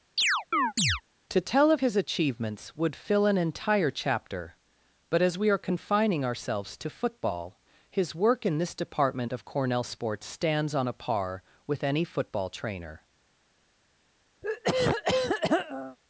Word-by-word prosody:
To 185 - +3
tell 280 - +5
of 305 -4 +3
his 255 -5 +1
achievements 125 - -1
would 160 -1 -1
fill 205 -1 +2
an 205 -1 +5
entire 180 0 +2
chapter, 135 - -3 0.6
but 170 +2 +4
as 180 +1 +2
we 210 0 +4
are 200 - +4
confining 185 -2 +1
ourselves 115 -5 -4
to 155 - -6
football, 100 - -4 0.3
his 185 -6 -1
work 230 +7 +2
in 160 -5 +1
this 175 0 -2
department 130 -7 -1
of 125 - -7
Cornell 125 -3 0
sports 105 -3 -6
stands 150 -2 -1
on 130 -2 +1
a 120 - -3
par 95 -1 -3 0.2
with 145 -2 -3
any 145 +4 +1
football 135 - -4
trainer. 85 -8 -9
155 Hz, 125 wpm, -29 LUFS, 125-195 Hz, 0.6 s, tell